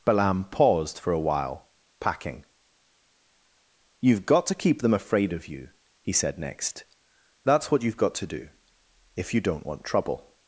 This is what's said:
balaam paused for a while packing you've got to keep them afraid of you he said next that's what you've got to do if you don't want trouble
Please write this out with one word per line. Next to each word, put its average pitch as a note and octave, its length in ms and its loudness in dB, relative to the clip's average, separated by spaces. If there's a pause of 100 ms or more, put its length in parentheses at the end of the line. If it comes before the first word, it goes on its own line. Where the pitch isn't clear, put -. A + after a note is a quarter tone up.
balaam G2 400 2
paused F#2 540 2
for - 140 -2
a E2 60 0
while C#2+ 500 -4 (300)
packing - 460 -6 (1500)
you've A#2 260 4
got E3 220 4
to F#3+ 80 -2
keep - 260 2
them A2+ 120 4
afraid G2+ 400 0
of E2 140 -8
you C2+ 220 -12 (320)
he G2 100 -6
said E2 280 -2
next - 460 -8 (580)
that's D3 260 2
what C3 140 2
you've A#2 160 -2
got G2 180 0
to F#2+ 120 -6
do E2 220 -10 (680)
if - 160 -6
you A#2 80 2
don't E2+ 260 -4
want D2+ 160 -8
trouble - 460 -4 (180)